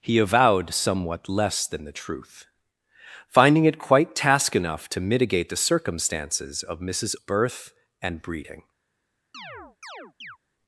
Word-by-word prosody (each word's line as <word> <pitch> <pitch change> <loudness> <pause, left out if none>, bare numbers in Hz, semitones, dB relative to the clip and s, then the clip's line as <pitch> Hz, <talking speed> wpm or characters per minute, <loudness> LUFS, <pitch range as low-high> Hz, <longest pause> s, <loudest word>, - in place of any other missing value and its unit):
He 115 0 0
avowed 95 -5 +3
somewhat 90 -2 -2
less 100 -2 -1
than 75 - -11
the 75 - -15
truth, - - -13 0.8
finding 145 +5 +6
it 155 -1 +3
quite 145 +3 +3
task 140 -1 +3
enough 80 -3 -3
to - - -5
mitigate 100 -3 0
the - - -7
circumstances 80 - -2
of 85 +1 -11
Missus 90 -1 -4
Birth - - -4 0.3
and 85 -3 -7
breeding. 80 -4 -12
95 Hz, 120 wpm, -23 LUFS, 85-130 Hz, 0.8 s, finding